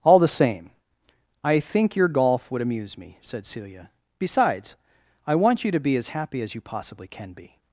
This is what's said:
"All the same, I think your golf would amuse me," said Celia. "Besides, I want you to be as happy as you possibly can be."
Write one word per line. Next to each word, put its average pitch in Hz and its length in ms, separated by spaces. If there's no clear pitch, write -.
"All 180 160
the 170 80
same, 110 440
I 151 160
think 208 360
your 185 120
golf 131 440
would 123 100
amuse 113 360
me," 90 240
said 107 240
Celia. 98 440
"Besides, 170 560
I 151 100
want 226 280
you 214 80
to 170 80
be 135 160
as 120 140
happy 151 340
as 107 140
you 113 60
possibly 101 460
can 98 260
be." - 260